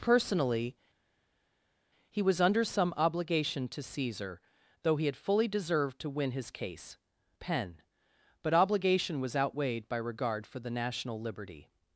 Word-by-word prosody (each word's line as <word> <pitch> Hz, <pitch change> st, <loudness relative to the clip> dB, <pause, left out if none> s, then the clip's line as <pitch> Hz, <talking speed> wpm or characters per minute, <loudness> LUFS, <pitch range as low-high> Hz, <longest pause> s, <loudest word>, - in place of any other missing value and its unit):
Personally, 140 Hz, -, +3 dB, 1.3 s
he 210 Hz, -, -2 dB
was 190 Hz, -2 st, +3 dB
under 200 Hz, +6 st, +6 dB
some 185 Hz, -5 st, +1 dB
obligation 160 Hz, -3 st, +1 dB
to 145 Hz, -, -7 dB
Caesar, 110 Hz, -, -5 dB, 0.4 s
though 160 Hz, -1 st, +4 dB
he 155 Hz, 0 st, +1 dB
had 140 Hz, -2 st, -1 dB
fully 210 Hz, +3 st, +3 dB
deserved 160 Hz, -, 0 dB
to 150 Hz, -, -5 dB
win 140 Hz, -2 st, -1 dB
his 130 Hz, -2 st, -6 dB
case; -, -, -9 dB, 0.4 s
penn 85 Hz, -3 st, -3 dB, 0.6 s
but 155 Hz, -, 0 dB
obligation 185 Hz, -3 st, +4 dB
was 130 Hz, -1 st, -3 dB
outweighed 135 Hz, -5 st, 0 dB
by 120 Hz, -, -2 dB
regard 115 Hz, -2 st, -3 dB
for 130 Hz, -, -9 dB
the 120 Hz, 0 st, -7 dB
national 120 Hz, -1 st, -3 dB
liberty. 100 Hz, -9 st, -9 dB
140 Hz, 140 wpm, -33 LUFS, 120-175 Hz, 1.3 s, under